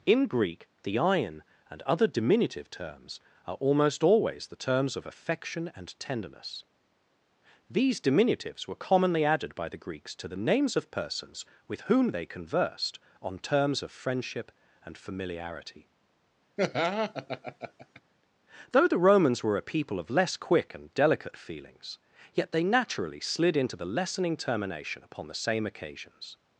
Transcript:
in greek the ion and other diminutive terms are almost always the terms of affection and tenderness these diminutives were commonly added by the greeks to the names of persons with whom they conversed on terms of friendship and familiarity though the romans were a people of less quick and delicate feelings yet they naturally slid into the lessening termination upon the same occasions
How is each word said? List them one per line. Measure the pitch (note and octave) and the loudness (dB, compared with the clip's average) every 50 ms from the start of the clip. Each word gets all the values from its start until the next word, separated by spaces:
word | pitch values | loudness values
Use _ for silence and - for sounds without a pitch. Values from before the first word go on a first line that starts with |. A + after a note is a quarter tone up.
| _ | _
in | - G#3+ C4 C#4 | 6 6 6 4
greek | G#3 - A#2+ G#2+ F2 E2 _ - _ _ _ - | 2 2 2 2 2 0 _ -18 _ _ _ -6
the | G#2 G2 | -2 0
ion | A2+ D3+ F#3 G3 F3 A#2+ E2+ D#2 D#2 - _ _ _ _ _ | 2 2 4 2 2 0 -2 -6 -12 -16 _ _ _ _ _
and | - - - | -16 -8 -2
other | - D#3 D#3 A3+ | -2 2 2 2
diminutive | F#3 - A#2 G#2+ B2 F#3+ A#3+ G3+ - - - D2 _ | 0 2 0 2 4 4 4 2 -2 -4 -10 -12 _
terms | - - F2+ D#2 D2 C2+ B1 C#2+ - - _ _ _ _ _ | -12 -10 -10 -10 -10 -14 -18 -18 -18 -18 _ _ _ _ _
are | - F#2 | -10 -8
almost | - C#3 C3+ C#3+ D3 D3 D3+ C#3 - - | -2 0 2 4 4 4 2 2 2 4
always | E3 G#3+ A3+ C#3 F2 C#2+ D2 - | 4 4 4 2 0 -4 -6 -14
the | - - | -16 -14
terms | _ - - B2+ C3 C#3 C3+ - | _ -2 0 0 2 0 0 -4
of | F2+ - | -6 -10
affection | - - - - - E3 D#3 - - - E3 E3 F3 - | -10 -16 -10 -6 -6 -6 -4 -6 -10 -8 -6 -8 -8 -10
and | G2 F2+ - - _ | -12 -14 -14 -14 _
tenderness | - - C3+ A#2 F#2+ C#2+ C2 A#1+ - - - - - _ _ _ _ _ _ _ _ _ _ _ _ _ _ _ _ - - _ _ _ | -8 -6 -4 -6 -6 -8 -12 -16 -18 -16 -16 -16 -18 _ _ _ _ _ _ _ _ _ _ _ _ _ _ _ _ -20 -20 _ _ _
these | A2+ F#3+ C4 C4+ A#3 - | 0 2 2 2 0 2
diminutives | - C#3 C3 F3 A#3 A#3+ C3+ - - D#2+ - - - | 2 4 6 6 6 4 2 0 -4 -10 -8 -10 -10
were | - F#2 | -10 -10
commonly | _ - - G3 F#3 F#3 F#3 E3+ D#3+ D3+ | _ 0 4 4 4 4 4 2 2 4
added | D3 D#3 D3+ - D2 - | 4 2 2 0 -6 -6
by | - E2+ D2+ | -6 -6 -6
the | - | -6
greeks | F2 - F#2+ E2 D2+ _ - - | -10 -8 -10 -10 -10 _ -16 -14
to | - - | -12 -10
the | E2+ F2 | -8 -6
names | F#2 G#2+ C#3 G3+ C4+ D4 B3+ - | -4 0 2 2 2 2 0 0
of | D#3+ - _ | -2 -4 _
persons | - G2+ D#2+ D2 - - - - - - - _ - _ _ | -6 -6 -6 -4 -8 -10 -10 -12 -16 -16 -18 _ -20 _ _
with | - G#2+ - | -10 -10 -8
whom | - - A3 C4 C4 A3+ | 0 2 4 4 4 2
they | - F2 E2+ | 0 -4 -6
conversed | - - F#2 E2+ D#2+ - F3 D#3 - - - - - - - _ _ _ _ | -6 -8 -10 -6 -2 0 0 0 0 -2 -8 -8 -8 -8 -14 _ _ _ _
on | - F#2+ F#2+ F2+ | -8 -8 -8 -8
terms | - - D3 C#3+ C#3+ C#3+ C#3 - | -4 0 0 2 2 2 0 -2
of | F2+ D#2+ | -6 -10
friendship | - - - C3+ B2+ B2+ A#2+ - - B2 A2 - _ _ _ _ _ _ _ | -14 -8 -6 -4 -4 -4 -4 -6 -8 -10 -10 -12 _ _ _ _ _ _ _
and | E2 E2+ | -16 -16
familiarity | - - - F#2+ F#2 F#2+ F2+ F2 E2+ E2+ E2+ E2 D2 - - - D#2 - _ _ _ _ _ _ _ _ _ _ _ _ _ _ - F#3+ D3 - - E3 F3 G3 A3 A3 - - C#3 - - B2+ - - B2 - _ A#2+ - _ _ - _ _ - _ _ _ _ _ _ _ _ _ _ - - - _ | -14 -12 -10 -8 -6 -6 -6 -6 -8 -8 -10 -10 -12 -14 -16 -18 -20 -20 _ _ _ _ _ _ _ _ _ _ _ _ _ _ -2 -2 0 2 0 0 0 0 -2 -4 -4 -4 -10 -8 -8 -12 -10 -10 -16 -12 _ -14 -14 _ _ -20 _ _ -20 _ _ _ _ _ _ _ _ _ _ -20 -20 -14 _
though | - B3+ E4+ | 4 4 6
the | F4 D#4+ | 6 4
romans | G3 E3+ F#3+ G3+ G3 F3 C3+ B2 - - | 6 8 8 8 10 8 6 4 4 2
were | A2 G2+ | 2 2
a | F#2+ | 0
people | - - - D#3 C#3+ - G#2 F2+ | -2 -2 -4 -4 -2 -2 -4 -4
of | E2 - | -4 0
less | A#2+ E3+ F#3 E3 - | 0 0 0 0 -4
quick | - - - F3 C#3+ - _ - | -10 0 2 2 2 2 _ -14
and | D2+ D2 D2+ _ | -16 -16 -6 _
delicate | - C#3 D#3+ C3+ - - - - | 4 4 4 4 2 -2 -14 -14
feelings | - - - E2 D2 C#2 C2+ B1+ - - - - _ _ _ _ - - - _ | -14 -12 -12 -12 -12 -12 -16 -20 -20 -18 -18 -18 _ _ _ _ -20 -20 -4 _
yet | - - - | -4 -2 0
they | - D#3+ E3+ | 0 0 2
naturally | F#3 A3 B3+ A3+ - - - F#2+ D#2 D2 D2 | 4 2 2 2 0 -4 -4 -4 -6 -6 -8
slid | - - - - D#3+ F3+ E3 | -8 -6 -2 2 2 2 4
into | D3 C3 A#2 - | 2 0 0 -2
the | E2+ F2 | -6 -8
lessening | F2 G#2+ D#3 F#3 - - - F3+ E3+ E3 | -4 -4 -4 -4 -4 -2 -2 -2 -2 -2
termination | C#3+ - - A#2+ G#2 G#2 F#2+ E2+ D2+ C#2+ - - - - | -2 -2 -2 -2 -2 -2 -4 -6 -8 -8 -10 -10 -10 -12
upon | _ - - E2 | _ -12 -12 -12
the | D2+ D#2 | -10 -8
same | - - A#2 A2 A2 A2 | -4 -2 -2 -2 0 -2
occasions | G2+ - - F2 D2+ C#2+ - - - _ _ - - - _ _ _ _ | -4 -6 -8 -12 -12 -12 -14 -16 -18 _ _ -20 -20 -20 _ _ _ _